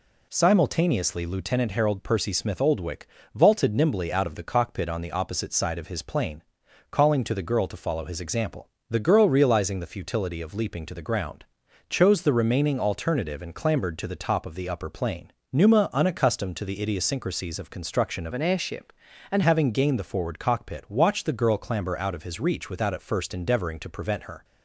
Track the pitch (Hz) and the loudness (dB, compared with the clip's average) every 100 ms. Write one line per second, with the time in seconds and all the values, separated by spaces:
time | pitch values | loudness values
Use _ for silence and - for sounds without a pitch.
0 | _ _ _ - 170 202 147 - 175 110 | _ _ _ 2 4 6 4 2 2 2
1 | 87 87 85 95 87 127 117 101 107 101 | 0 -2 -2 -4 -2 0 0 0 0 0
2 | - 113 - 90 110 92 143 120 82 73 | 0 0 0 -2 -2 0 2 2 -2 -6
3 | - - - 107 226 220 117 107 156 104 | -14 -20 -18 4 6 6 2 4 2 2
4 | 85 90 90 76 - 120 120 - 80 85 | 0 0 0 -4 -2 0 0 -2 -2 -2
5 | 85 82 92 87 - - 87 82 82 85 | -4 -4 -4 -4 -4 -2 -2 -4 -6 -10
6 | - 151 101 76 _ _ _ _ _ - | -6 -4 -4 -8 _ _ _ _ _ 2
7 | 151 147 113 98 87 117 95 - 92 80 | 4 4 0 -4 0 0 0 -4 -4 -4
8 | 78 85 85 117 110 - - _ _ 113 | -6 -8 -4 -4 -4 -8 -18 _ _ -2
9 | 110 208 208 135 139 110 98 95 87 98 | 4 6 6 6 6 4 2 -2 -6 -8
10 | 85 113 92 82 80 98 110 87 - 85 | -4 -2 -2 -4 -6 -4 -4 -4 -8 -8
11 | 80 113 78 - - _ _ _ _ - | -4 -4 -4 -10 -20 _ _ _ _ 4
12 | 185 208 156 120 113 127 147 135 104 101 | 4 6 4 2 2 2 2 0 -2 0
13 | - 156 78 73 85 - 156 151 92 82 | -2 -2 -2 -6 -10 -4 0 0 -2 -4
14 | 92 90 - 98 92 85 90 85 78 - | -8 -6 -2 -2 -2 -8 -6 -6 -8 -4
15 | 120 80 - _ _ 127 214 220 190 131 | -4 -4 -12 _ _ 4 6 6 2 0
16 | 151 - 127 - 95 87 98 98 104 98 | 0 2 0 2 -6 -4 -6 -4 -2 -2
17 | - 135 117 - 87 82 85 98 85 - | -2 -4 -4 -6 -8 -8 -10 -10 -4 -2
18 | 113 - 82 123 165 185 - - - _ | -2 -4 -6 -2 -2 -2 -4 -10 -12 _
19 | - - - 202 165 160 143 110 143 123 | -20 -20 -4 2 4 4 2 2 2 0
20 | - 98 85 82 - 120 - 73 - 107 | -2 -4 -4 -2 -2 -2 -4 -14 -6 2
21 | 175 202 - 120 117 104 - 113 90 87 | 2 2 -4 0 2 0 -2 -2 -2 -2
22 | 95 87 87 85 151 160 - 90 104 92 | -4 -4 -8 -4 -2 -2 -6 -2 -2 -2
23 | - 101 - 92 87 120 87 80 85 - | -2 -4 -2 -4 0 0 0 -6 -10 -8
24 | 85 90 - 82 _ _ | -4 -4 -6 -16 _ _